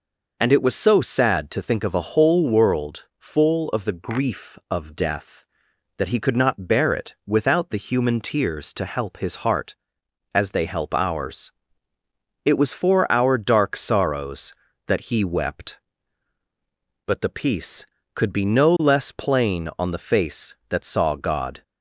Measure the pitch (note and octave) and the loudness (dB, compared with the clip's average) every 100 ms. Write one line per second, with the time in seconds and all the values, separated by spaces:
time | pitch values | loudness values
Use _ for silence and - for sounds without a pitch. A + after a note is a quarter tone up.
0 | _ _ _ _ A#2+ C#3 B2+ - G#3+ G3+ | _ _ _ _ 2 4 4 4 4 4
1 | C3 - A#2 F2 D2 - - A2 G2+ F2 | 4 4 4 2 0 -6 -2 -2 0 -2
2 | - - D#3 F3 D3 A2 A2 E2 D2 - | 0 4 4 4 4 4 4 2 -4 -12
3 | _ _ - D3+ D#3 E3 D#3+ A2 G2+ E2+ | _ _ -4 2 2 2 -2 -2 -2 -6
4 | - A#2 C#3 G#2 - - _ F2 D#2 D#2 | -6 -2 -2 -6 -12 -18 _ -6 -6 -4
5 | E2 D2+ - - _ _ _ _ _ - | -4 -4 -10 -20 _ _ _ _ _ -6
6 | F2+ A#2 - A#2+ C3 - F2 A2+ D3 - | -2 0 0 2 0 0 -2 0 2 -2
7 | - _ - G#2+ C3+ E3+ E3+ G#2 - B2+ | -6 _ -2 0 2 -2 -2 -8 -2 0
8 | B2 A#2+ - D3+ G#2+ D#2 - - F#2 - | 0 -2 -2 -2 -2 -4 -8 -6 -6 -4
9 | G#2+ - F#2 - A#2 F2+ - - _ _ | -6 -6 -4 -2 -2 -2 -4 -20 _ _
10 | _ _ _ G2 G2+ F#2+ - E2+ D2+ - | _ _ _ -2 0 -2 -2 -4 -4 -2
11 | F#2 D#2+ C2+ - - _ _ _ _ _ | -2 -4 -6 -8 -10 _ _ _ _ _
12 | _ _ _ _ - D3+ C#3+ - F3+ F#3+ | _ _ _ _ 0 2 2 2 2 2
13 | - A#2+ B2+ C3 G#2 A2 G2 - - G#2+ | 2 2 2 0 2 2 2 -2 0 2
14 | F2 D2 C#2 C#2 - - _ _ - F#2+ | 2 -2 -6 -6 -6 -8 _ _ -4 -4
15 | - A#2 F#2 E2 C#2+ - - - _ _ | -2 -2 0 -2 -4 -6 -12 -12 _ _
16 | _ _ _ _ _ _ _ _ _ _ | _ _ _ _ _ _ _ _ _ _
17 | - G2 F#2+ - D3 F#2+ - - - _ | -6 -2 -2 -2 -2 -2 0 -2 -4 _
18 | _ - G#2 G2+ G2 A#2 D3+ F3 D3 C#3 | _ -4 -2 0 0 4 4 4 2 2
19 | - - - C3 A2+ F2+ D#2+ - F2+ F2 | 0 -4 -2 0 0 -2 -6 -4 -4 -4
20 | - A2+ D#2+ - - - _ F2+ - G#2 | 0 0 0 -4 -6 -10 _ -4 -2 0
21 | D#2+ D2 E2+ D2+ C2 C#2 _ _ | 0 -2 -4 -4 -6 -10 _ _